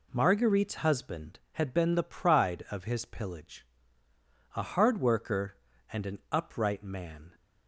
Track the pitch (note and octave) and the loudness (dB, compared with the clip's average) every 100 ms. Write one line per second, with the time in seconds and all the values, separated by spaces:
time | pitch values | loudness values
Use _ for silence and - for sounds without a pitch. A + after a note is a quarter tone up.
0 | _ B2 D3 G3+ A#3 G3+ G3+ - D#3+ C3 | _ 0 2 4 4 2 0 0 0 0
1 | - E2+ D#2 - _ - C#3+ E3 E3 E3+ | -2 -10 -10 -16 _ -4 0 2 2 0
2 | E3 - F3 D3+ F#2+ F2 - G2+ F#2+ A#2+ | -2 0 4 4 4 -2 -8 -8 -4 -6
3 | - - G2+ E2 - - _ _ _ _ | -6 -8 -6 -8 -14 -20 _ _ _ _
4 | _ _ _ _ _ - F#2+ - A3+ G#3+ | _ _ _ _ _ -8 -4 2 2 4
5 | B2+ A2 - G2+ G2 _ _ _ _ A2 | 2 2 0 -2 -2 _ _ _ _ -6
6 | G2 G2 _ D#3 - - G#2 G#2 G2+ F#2+ | -6 -8 _ -4 -4 -2 -2 -2 -8 -8
7 | F2 D2+ E2 _ _ _ | -10 -14 -18 _ _ _